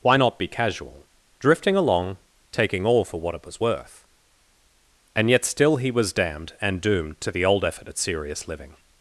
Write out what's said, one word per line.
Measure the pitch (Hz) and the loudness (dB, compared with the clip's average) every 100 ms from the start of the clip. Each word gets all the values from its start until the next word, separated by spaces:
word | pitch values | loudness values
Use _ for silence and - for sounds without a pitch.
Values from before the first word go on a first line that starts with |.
Why | 123 | 6
not | 135 123 - | 6 4 0
be | 87 | -8
casual, | - 117 90 65 - _ _ _ _ | -2 -2 -4 -12 -18 _ _ _ _
drifting | 135 165 202 | 2 2 2
along, | 196 156 87 92 95 _ _ _ | 2 2 2 0 -8 _ _ _
taking | - 107 95 | -2 -2 0
all | 101 120 | 2 2
for | 95 85 | 0 -6
what | 82 | -6
it | 82 | -8
was | - - | -14 -4
worth? | 117 85 - - _ _ _ _ _ _ _ _ _ _ _ | -2 -2 -8 -20 _ _ _ _ _ _ _ _ _ _ _
And | 110 110 | 0 4
yet, | 123 | 4
still, | - - 147 147 | 2 2 2 2
he | 127 | 0
was | 120 101 | 0 0
damned | 104 87 78 85 - | 0 -2 -4 -14 -6
and | 101 92 | -4 0
doomed | 107 95 78 - | 0 0 -2 -8
to | - | -6
the | 90 | 0
old | 92 98 | 2 2
effort | 90 - - | 0 -6 -14
at | - | -8
serious | 101 80 73 78 - | -6 -6 -6 -10 -10
living. | 78 71 - _ _ | -12 -14 -20 _ _